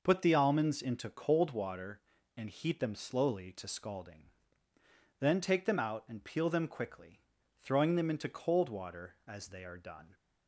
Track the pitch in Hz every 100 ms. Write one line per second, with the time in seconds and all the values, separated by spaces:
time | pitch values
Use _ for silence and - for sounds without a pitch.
0 | - 185 175 156 139 147 156 147 135 120
1 | 110 - - 160 170 113 95 92 95 104
2 | _ _ _ - 107 - 160 - 120 101
3 | - 123 139 101 92 - 95 - 110 98
4 | 82 78 73 _ _ _ _ _ _ _
5 | _ _ 139 185 180 190 185 185 110 110
6 | - 110 - 151 165 165 165 - 117 -
7 | 82 101 _ _ _ _ - 139 156 175
8 | 160 156 123 - - 175 175 104 90 85
9 | 90 _ - 104 - 92 90 87 87 78
10 | 80 - _ _